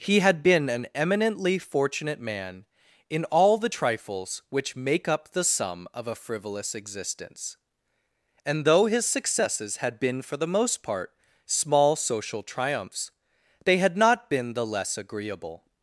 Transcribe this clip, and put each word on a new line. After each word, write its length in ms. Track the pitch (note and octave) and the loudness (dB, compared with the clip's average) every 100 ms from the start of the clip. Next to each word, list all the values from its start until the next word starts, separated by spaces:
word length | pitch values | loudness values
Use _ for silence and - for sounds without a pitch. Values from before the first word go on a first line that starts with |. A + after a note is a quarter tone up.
He 180 | - G3+ | 4 6
had 200 | F#3+ E3+ | 6 6
been 260 | F3 F3 C#3 | 6 6 4
an 200 | A#2+ A#2+ | -2 -4
eminently 640 | C3+ E3 G#3 A3 G#3 F#3 F#3 | -2 0 2 0 0 -2 -2
fortunate 600 | - C#3+ C#3 - D3+ D3+ | 0 0 0 -2 -6 -6
man 460 | A2+ G#2 F#2+ F#2 _ _ _ _ _ | -6 -6 -8 -12 _ _ _ _ _
in 120 | D#3 | -6
all 340 | D#3+ D#3+ G3 G#3+ | 2 6 6 6
the 100 | A3 | 0
trifles 760 | - C3+ A2 - F#2+ F#2 - _ | 0 0 0 -6 -8 -8 -12 _
which 280 | C#3 C3+ C3 | -4 -4 -6
make 320 | C3 E3+ F3 | -2 0 0
up 240 | D#3 _ | -2 _
the 100 | F#3 | -2
sum 460 | F3 - G2+ F2 F2 | 0 0 -2 -6 -12
of 140 | B2 A#2 | -10 -8
a 80 | |
frivolous 580 | A2+ - A2 G#2 G2+ - | -10 -8 -8 -6 -8 -8
existence; 840 | A2+ G#2 G2 F2+ - F2 - - - _ _ _ _ _ _ _ _ | -10 -10 -10 -8 -8 -12 -12 -14 -14 _ _ _ _ _ _ _ _
and 180 | - D3+ | -4 0
though 220 | D3 E3 | 4 6
his 200 | A3 A#3 | 4 0
successes 720 | A3 - - - A2 - G#2 - | 0 -2 -2 -2 -2 -2 -8 -6
had 220 | B2 A2+ | -6 -2
been 220 | B2+ B2+ | -2 -2
for 160 | - C#3+ | -6 -6
the 100 | E3 | -2
most 360 | G3 A#3+ - | 0 0 -2
part 300 | - G2 F2+ _ _ _ | -4 -6 -6 _ _ _
small 520 | - - D3+ D3 C#3+ D#3 | -6 -4 2 6 6 2
social 460 | - A2+ - A2 | -2 -4 -4 -10
triumphs, 680 | - - C3 C3+ F#2+ - - _ _ _ _ _ | -8 -4 -2 -2 -6 -10 -12 _ _ _ _ _
they 140 | - F#3 | 2 4
had 180 | F#3+ F3+ | 4 4
not 320 | A3 A#3+ _ | 4 4 _
been 240 | C#3 A#2+ | -2 -2
the 120 | A#2 | -4
less 320 | A2+ G#2 F#2 - | -2 -2 -2 -6
agreeable. 680 | F#2+ G#2+ G#2 F#2 E2 E2+ _ _ | -8 -8 -6 -8 -10 -14 _ _